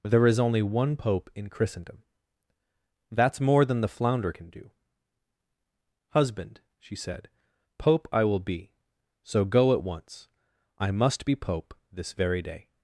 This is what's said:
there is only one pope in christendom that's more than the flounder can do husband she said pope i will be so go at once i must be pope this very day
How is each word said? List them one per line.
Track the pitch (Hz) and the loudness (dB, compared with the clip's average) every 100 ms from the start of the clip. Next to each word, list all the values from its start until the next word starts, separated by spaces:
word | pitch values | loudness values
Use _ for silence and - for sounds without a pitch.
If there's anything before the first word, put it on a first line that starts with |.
there | 104 117 | 2 4
is | 120 113 | 4 4
only | 120 113 | 0 0
one | 101 113 139 147 | 0 0 -2 -2
pope | 113 95 - - | -2 -2 -4 -14
in | 101 | -14
christendom | - 110 - 85 - _ _ _ _ _ _ _ _ _ _ _ | -4 -4 -4 -16 -20 _ _ _ _ _ _ _ _ _ _ _
that's | 110 127 - | 0 0 2
more | 135 143 135 | 2 4 4
than | 120 | 0
the | 107 | -2
flounder | - 120 127 92 | -2 -2 0 -4
can | - 85 | -8 -18
do | - - _ _ _ _ _ _ _ _ _ _ _ _ _ _ | -20 -20 _ _ _ _ _ _ _ _ _ _ _ _ _ _
husband | 156 139 104 98 113 _ _ | 0 0 -4 -14 -18 _ _
she | - | -16
said | 104 - 90 - _ _ _ _ - | -12 -10 -12 -14 _ _ _ _ -2
pope | 156 160 - | 0 0 2
i | 113 | 2
will | 107 98 | 4 0
be | 95 85 - _ _ _ _ _ | -2 -8 -10 _ _ _ _ _
so | - 107 | -2 0
go | 98 120 131 | 2 4 4
at | 123 | 2
once | 90 82 _ - - _ _ _ _ _ | -2 -8 _ -20 -20 _ _ _ _ _
i | 98 | -4
must | 98 131 - | 0 0 0
be | - 139 | -4 -4
pope | - 82 _ - _ | -4 -6 _ -20 _
this | 90 85 | -14 -14
very | - 90 90 | -4 -2 -2
day | 80 78 _ _ | -6 -14 _ _